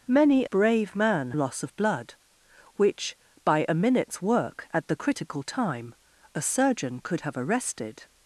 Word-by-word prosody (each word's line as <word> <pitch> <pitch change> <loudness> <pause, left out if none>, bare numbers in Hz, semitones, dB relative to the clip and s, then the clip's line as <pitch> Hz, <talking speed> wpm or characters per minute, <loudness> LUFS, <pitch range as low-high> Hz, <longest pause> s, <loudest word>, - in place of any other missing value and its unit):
Many 275 -1 +6
brave 215 0 +2
man 205 - +1
loss 140 -2 -2
of 150 - -8
blood, 215 +1 -1 0.6
which 405 +4 +1 0.3
by 155 0 +4
a 165 - +2
minute's 240 +7 +1
work 225 +6 0
at - - -1
the - - 0
critical 165 - -4
time 125 - -4 0.4
a 160 - -3
surgeon 220 - +1
could 165 -3 -4
have 145 -2 -7
arrested." 125 - -3
195 Hz, 145 wpm, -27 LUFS, -, 0.6 s, Many